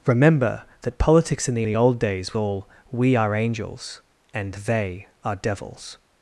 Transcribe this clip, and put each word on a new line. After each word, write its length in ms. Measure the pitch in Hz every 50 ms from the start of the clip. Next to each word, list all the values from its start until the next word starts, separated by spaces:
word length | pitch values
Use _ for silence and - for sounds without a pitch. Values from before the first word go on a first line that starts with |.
| _
Remember 560 | - 123 117 143 160 165 143 123 104 - - - - - _
that 160 | - 120 -
politics 500 | _ - 156 160 165 160 - 151 - -
in 60 | - 120
the 140 | 113
the 140 | 113 110 107
old 240 | 110 120 127 123 113
days 340 | 117 104 98 95 90 - -
all 320 | 110 107 101 101 98 95 _ - - _ _
We 240 | - 120 123 131 127
are 180 | 117 110 104 104
angels 680 | 107 113 117 113 110 101 90 - 123 - - - - _ _ _ _ _ _
and 220 | - 110 98 98 95
They 540 | 98 101 110 117 110 104 95 90 95 - - _ _ -
are 120 | 117 104
devils. 640 | 98 - 113 101 - - - 123 - - - - _ _ _ _ _